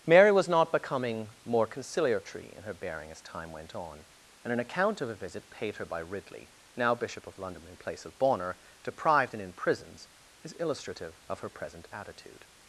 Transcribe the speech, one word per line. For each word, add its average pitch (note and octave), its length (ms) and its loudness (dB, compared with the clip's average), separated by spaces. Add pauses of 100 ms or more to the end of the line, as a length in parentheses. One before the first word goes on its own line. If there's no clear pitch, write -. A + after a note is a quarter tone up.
Mary F#3+ 260 12
was F#3+ 180 6
not E3 220 4
becoming A#2+ 580 -2 (160)
more A#2 220 4
conciliatory A#2 880 -2
in F2+ 80 -14
her G#2 80 -8
bearing D#2+ 400 -8
as - 80 -16
time E2 320 -10
went D#2+ 240 -12
on, D#2+ 300 -12 (380)
and A#2+ 100 -2
an A#2 60 2
account F#3 420 0
of B2 80 -4
a A2 40 -8
visit F#2 360 -10
paid G#2+ 260 -6
her G#2 80 -10
by E2+ 160 -6
Ridley, E2+ 520 -12 (220)
now A#2+ 200 2
Bishop A2+ 340 -6
of - 100 -16
London F2+ 300 -10
in F2+ 80 -18
place - 300 -12
of - 120 -16
Bonner, G2 400 0 (240)
deprived C#3 520 2
and A2 80 -8
in F#2 100 -10
prisons, - 560 -4 (340)
is D#3+ 160 -14
illustrative G2+ 680 -6
of F#2+ 120 -6
her G#2+ 100 -10
present E2 420 -12
attitude. - 540 -16 (220)